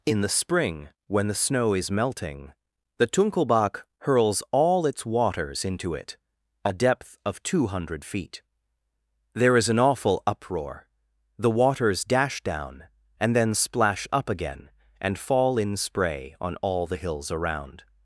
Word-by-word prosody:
In 105 -2 +1
the 100 - 0
spring, 120 - +1 0.2
when 100 +1 0
the 105 - -3
snow 115 -1 +2
is 90 +1 -2
melting, 100 - -4 0.4
the 120 - +5
Tunkelbach 135 - +2 0.2
hurls 115 -8 +3
all 165 +5 +4
its 135 - -4
waters 110 -11 -1
into 95 -2 -5
it, - - -10 0.5
a 100 - +1
depth 125 +6 0
of - - -5
two - - +1
hundred 85 -5 -7
feet. - - -8 0.9
There 125 +2 +6
is 115 -1 +5
an 115 - +3
awful 130 0 +3
uproar; - - -5 0.5
the 120 - +3
waters 115 -6 +3
dash 130 +1 +1
down 70 -7 -7 0.3
and 115 +2 +2
then 115 -2 +3
splash 105 -2 +2
up 140 -1 0
again 85 - -6 0.3
and 95 -1 -2
fall 130 +1 +2
in 100 -1 -2
spray 80 -9 -2
on - - -5
all 90 -3 -1
the 90 - -5
hills 75 -6 -6
around. 80 -4 -5
105 Hz, 150 wpm, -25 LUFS, 90-125 Hz, 0.9 s, There